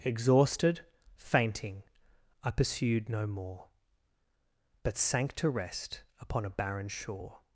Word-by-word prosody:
Exhausted, 130 +7 +5 0.3
fainting, 105 -3 0 0.6
I - - 0
pursued 115 -3 +1
no 105 -2 -2
more, 95 -2 -9 1.1
But - - -3
sank 135 +3 +2
to 160 - +1
rest 115 - -5 0.2
upon 115 - -4
a 100 - -5
barren 100 +1 -4
shore. 100 -2 -9
110 Hz, 110 wpm, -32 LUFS, 100-125 Hz, 1.1 s, Exhausted